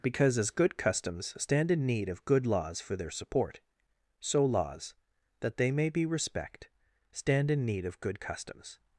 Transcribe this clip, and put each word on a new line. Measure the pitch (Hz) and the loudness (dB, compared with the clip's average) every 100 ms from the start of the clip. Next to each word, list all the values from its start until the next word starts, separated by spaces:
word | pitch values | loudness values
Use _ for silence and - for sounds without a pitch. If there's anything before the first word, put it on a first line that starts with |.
Because | 131 - 139 120 | -2 4 4 4
as | 101 | 0
good | - - - | 2 2 2
customs | 107 - - 87 - - | 0 0 -4 -6 -10 -8
stand | - 143 170 | 0 2 2
in | 170 | 2
need | 131 113 92 | 2 0 -2
of | 85 | -6
good | - 135 123 | 2 2 4
laws | 98 78 82 | 0 0 -8
for | - | -6
their | 92 80 | -6 -6
support, | - - 139 92 - _ _ _ _ _ _ | -8 -2 -2 -2 -6 _ _ _ _ _ _
so | - 147 | -2 2
laws, | 139 107 73 78 - _ _ _ _ _ | 4 2 0 -6 -14 _ _ _ _ _
that | 117 - | -6 0
they | 127 | 0
may | 143 156 | 2 0
be | 160 160 | 0 -2
respect, | 160 - - 73 - - _ _ _ _ | -2 -2 -4 -8 -14 -20 _ _ _ _
stand | - - 139 143 | -4 0 2 2
in | 147 120 | 2 0
need | 101 90 | 0 -4
of | - | -4
good | 104 101 | -6 -4
customs. | - - - - - - _ | -8 -8 -10 -14 -18 -20 _